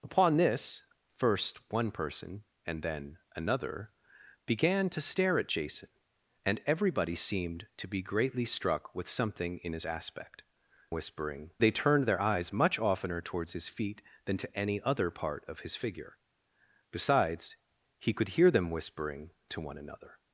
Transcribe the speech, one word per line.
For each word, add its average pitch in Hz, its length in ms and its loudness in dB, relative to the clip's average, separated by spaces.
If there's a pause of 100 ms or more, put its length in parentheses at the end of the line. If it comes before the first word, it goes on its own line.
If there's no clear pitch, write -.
Upon 170 340 6
this, - 460 2 (320)
first - 440 2 (100)
one 113 220 0
person, 87 520 -6 (220)
and 82 160 -4
then 76 380 -6 (160)
another, 95 560 -4 (540)
began 185 440 2
to 160 120 -4
stare 185 360 0
at 107 100 0
Jason, - 420 -4 (560)
and 101 220 2
everybody 143 480 2
seemed 87 520 -2 (100)
to - 120 -10
be 95 120 -2
greatly 120 440 0
struck - 500 -2
with 90 140 -4
something 90 500 -2
in 85 140 -4
his 80 120 -2
aspect; - 600 -6 (440)
whispering 76 680 -6
they 110 140 6
turned 143 340 4
their 98 160 2
eyes 98 320 0
much 135 260 2
oftener 92 440 0
towards 85 300 -6
his - 160 -6
feet 104 340 -6 (240)
than 95 100 0
to - 200 -6
any 101 260 -2
other 123 260 0
part 78 400 -6
of 78 120 -12
his - 140 -4
figure. 82 440 -8 (720)
Besides, 101 680 2 (420)
he - 140 0
could 104 240 0
hear 175 140 10
them 95 180 4
whispering 78 640 -4 (180)
to - 120 -6
one 73 180 -8
another. - 400 -14 (140)